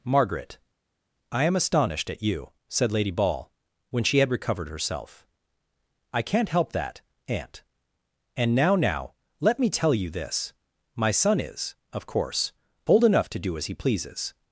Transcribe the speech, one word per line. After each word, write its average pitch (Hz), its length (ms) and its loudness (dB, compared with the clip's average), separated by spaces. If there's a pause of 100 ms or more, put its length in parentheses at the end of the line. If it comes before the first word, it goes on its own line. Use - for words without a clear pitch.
"Margaret, 117 540 0 (760)
I 127 120 0
am 180 120 2
astonished 123 540 0
at 85 120 -8
you," 90 300 -2 (160)
said 113 240 0
Lady 104 180 0
Ball, 87 420 -2 (380)
when 120 140 -2
she 143 140 2
had 135 120 4
recovered 98 400 -2
herself. - 560 -8 (880)
"I 120 80 0
can't 220 280 0
help 170 220 0
that, 73 300 -6 (260)
aunt." 82 360 -6 (720)
"And 120 180 2
now 160 220 4
now 80 380 0 (260)
let 214 200 2
me 254 100 2
tell 156 260 0
you 90 160 -2
this. 80 420 -6 (420)
My 110 180 0
son 202 260 2
is, 69 360 -8 (180)
of - 140 -8
course, - 440 -2 (360)
old 214 180 6
enough 190 260 4
to - 80 -6
do 87 180 -2
as 78 100 -6
he - 80 -6
pleases. - 580 -4 (180)